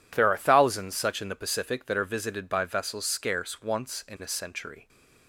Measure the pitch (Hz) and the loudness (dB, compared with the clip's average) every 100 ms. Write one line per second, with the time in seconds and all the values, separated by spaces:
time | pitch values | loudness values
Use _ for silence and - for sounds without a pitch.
0 | _ - 107 95 - 135 139 104 95 - | _ 4 4 4 8 8 8 2 -6 -2
1 | 110 - 101 92 98 - - 127 - 101 | -2 -2 -8 -6 -4 -4 -2 -4 -2 -2
2 | 95 110 107 101 92 95 92 101 - 104 | 0 -2 -2 -6 -2 -2 0 -2 -4 -6
3 | - - 120 90 - - 110 110 104 - | -4 -2 -2 -2 -4 -8 -2 -2 -2 -10
4 | - 98 90 - 90 - - 69 - _ | -10 -12 -6 -6 -6 -10 -12 -16 -20 _
5 | _ _ | _ _